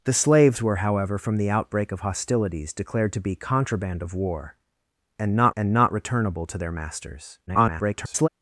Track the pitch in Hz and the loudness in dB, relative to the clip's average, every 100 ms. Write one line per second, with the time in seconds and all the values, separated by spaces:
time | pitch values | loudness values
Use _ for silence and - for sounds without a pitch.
0 | - 127 151 151 147 117 113 98 104 101 | 0 2 6 8 6 6 0 0 2 0
1 | 98 101 - 107 101 104 - 104 104 95 | 0 -4 -2 0 2 0 0 -2 -2 -4
2 | 101 90 - 123 101 82 76 - 98 117 | -4 -4 0 0 0 -4 -8 -8 -4 -2
3 | 107 101 98 95 - 131 135 101 95 87 | 0 -2 -4 -4 -2 -2 0 -2 -2 -4
4 | 85 92 95 80 69 _ _ _ _ _ | -6 -4 -2 -4 -8 _ _ _ _ _
5 | _ - 104 107 120 - 101 113 120 104 | _ -4 0 4 4 2 0 4 4 2
6 | - 120 107 82 82 90 85 82 78 - | -2 -2 -2 -4 -8 -6 -6 -6 -8 -10
7 | - 78 - - - 98 113 80 104 104 | -14 -16 -18 -18 -2 2 2 2 -2 -2
8 | - - 156 _ | -6 -2 -2 _